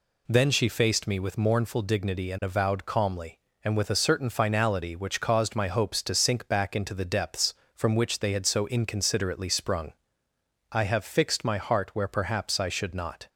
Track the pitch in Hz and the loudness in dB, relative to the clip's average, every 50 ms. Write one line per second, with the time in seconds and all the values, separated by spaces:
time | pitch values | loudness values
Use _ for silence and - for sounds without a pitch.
0 | _ _ _ _ _ - 117 120 135 143 131 - 127 107 - - 117 110 104 - | _ _ _ _ _ 4 4 6 6 6 4 2 2 0 2 2 2 4 4 0
1 | - 107 101 95 92 95 - - 107 107 113 117 117 - - 123 104 95 110 101 | 0 -2 -2 -2 -2 -4 -2 2 2 4 4 2 2 0 -2 -4 0 0 0 0
2 | 95 101 92 95 92 92 92 95 101 95 92 104 98 95 98 98 - - - 117 | 0 -2 -2 -2 -4 -4 -4 -4 -4 -2 0 0 2 2 0 -2 -4 -2 0 0
3 | 104 98 92 87 82 82 - _ _ _ _ _ _ 110 107 107 101 - 104 - | 2 2 0 -4 -8 -12 -14 _ _ _ _ _ _ 0 0 0 0 2 0 2
4 | - - 160 - 135 120 - - 113 107 107 107 113 113 101 90 82 85 85 85 | 4 2 2 2 0 -4 0 0 0 2 2 2 2 2 2 0 -2 -6 -6 -6
5 | 98 95 - - - - 113 110 110 - - 110 101 90 87 117 107 98 - - | -6 -4 -4 -2 0 2 4 4 2 2 0 -2 -2 0 2 0 0 0 -2 -6
6 | - - 95 - - - 123 113 - _ 110 101 98 - - 107 98 - 104 92 | -4 -2 0 2 2 2 0 -2 -2 _ 0 0 0 0 -2 -4 -4 -4 -4 -6
7 | 92 90 107 101 85 - - - - - - _ _ _ _ - - 113 110 110 | -2 0 0 -2 -2 -2 -2 -2 -2 -2 -2 _ _ _ _ 0 0 2 4 2
8 | 120 - - - - 101 98 101 95 - - 107 104 - 123 120 113 - - 104 | 2 0 -2 -2 -2 0 0 0 0 0 0 0 0 0 0 -2 0 0 -2 -2
9 | 92 - - 107 98 92 85 - 95 90 - - - - 98 85 80 78 - _ | 0 0 0 0 0 -2 -2 -4 -2 -2 -2 -2 0 -2 -2 -2 -2 -8 -14 _
10 | _ _ _ _ _ _ _ _ _ _ _ _ _ _ - 113 107 95 113 107 | _ _ _ _ _ _ _ _ _ _ _ _ _ _ 0 0 2 2 0 -2
11 | - - - - 156 - - - - 120 107 95 - - 117 104 95 - _ 107 | -2 0 0 0 2 2 -2 -2 0 -2 -2 -2 0 0 0 0 0 -2 _ -4
12 | 101 95 - 107 95 87 113 104 - - - - 98 90 - - 104 92 82 92 | -4 -2 -2 -4 -2 0 -2 -4 -2 -2 -2 -2 -2 -2 -2 -4 -4 -4 -4 -6
13 | 85 82 - - - _ _ | -6 -6 -8 -12 -20 _ _